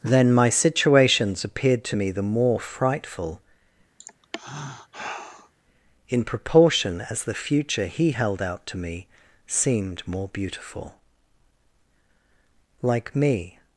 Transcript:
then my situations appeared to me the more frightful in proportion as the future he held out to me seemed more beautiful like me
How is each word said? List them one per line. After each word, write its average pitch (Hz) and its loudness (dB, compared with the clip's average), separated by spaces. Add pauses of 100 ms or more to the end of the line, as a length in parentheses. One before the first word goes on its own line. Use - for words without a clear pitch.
then 123 6
my 120 6
situations 135 4
appeared 123 0
to 107 -4
me 98 0
the 98 -4
more 113 2
frightful 95 -6 (2750)
in 123 0
proportion 117 2
as 113 -6
the 110 -4
future 143 -2
he 156 0
held 107 -2
out 90 -6
to - -10
me 87 -8 (380)
seemed 95 -2
more 95 -6
beautiful - -10 (1900)
like 120 -2
me 127 0 (160)